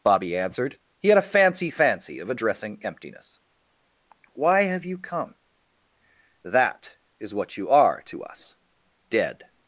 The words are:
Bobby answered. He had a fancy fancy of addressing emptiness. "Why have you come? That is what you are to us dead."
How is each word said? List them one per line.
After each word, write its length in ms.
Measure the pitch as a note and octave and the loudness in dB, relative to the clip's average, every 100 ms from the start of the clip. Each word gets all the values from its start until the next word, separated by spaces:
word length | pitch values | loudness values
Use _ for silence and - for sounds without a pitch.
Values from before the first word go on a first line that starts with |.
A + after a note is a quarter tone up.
Bobby 320 | G#2+ F#2+ F#2 | 6 4 2
answered. 440 | F2 F#2 F#2+ C3+ - _ _ | -2 -4 -4 -6 -8 _ _
He 100 | G3+ | 4
had 80 | G3+ | 4
a 100 | G3 | 4
fancy 420 | G3+ F#3+ F3+ E3+ | 4 4 2 -6
fancy 500 | - C#3+ F#2+ - C2+ | 2 2 2 -6 -10
of 100 | F#2 | -6
addressing 540 | B2+ A2 G2 G#2+ G#2 | -2 -2 -2 -8 -8
emptiness. 560 | G#2 D#2+ C#2+ - - - _ _ _ _ _ _ _ _ _ | -10 -10 -18 -16 -20 -20 _ _ _ _ _ _ _ _ _
"Why 300 | - D#3 F#3+ | -2 2 2
have 220 | G3 F#3 | 2 -4
you 120 | F3 F#3 | -6 -12
come? 380 | - F3 A#2+ _ _ _ _ _ _ _ _ _ _ _ | -8 -8 -8 _ _ _ _ _ _ _ _ _ _ _
That 520 | F2+ A#2 A#2+ - - _ _ _ | -2 0 0 -4 -20 _ _ _
is 140 | G#2+ | -8
what 240 | G2+ F#2 - | -6 -6 -8
you 120 | F#2+ | 2
are 320 | C#3+ A2+ C#2 | 4 4 0
to 180 | - - | -10 -12
us 320 | - - - _ _ _ _ _ _ | -12 -14 -14 _ _ _ _ _ _
dead." 400 | A2 D#2+ - - _ | 0 0 -6 -20 _